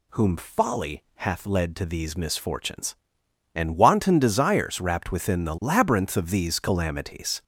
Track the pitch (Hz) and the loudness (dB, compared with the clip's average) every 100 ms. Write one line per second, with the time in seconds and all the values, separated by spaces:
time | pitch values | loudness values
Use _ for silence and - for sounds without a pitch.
0 | _ - 104 82 - - 220 143 76 73 | _ 0 0 0 -4 -2 0 -2 -6 -8
1 | _ _ 107 85 101 98 87 82 87 82 | _ _ -6 -4 -2 0 0 -4 -4 -4
2 | 80 90 80 - - 69 - - - - | -4 -4 -4 -4 -6 -6 -8 -10 -12 -12
3 | _ _ _ _ _ 82 80 80 117 208 | _ _ _ _ _ -4 -4 6 6 6
4 | 190 170 127 101 156 190 71 - 90 85 | 4 4 4 4 2 0 -2 -4 -2 -2
5 | - 90 - 90 82 78 120 202 202 107 | -2 -4 0 -2 -2 -4 0 2 4 2
6 | 95 101 82 101 85 - - 90 80 71 | 2 -2 0 -2 0 -2 0 0 0 -4
7 | 67 - - - | -8 -10 -8 -6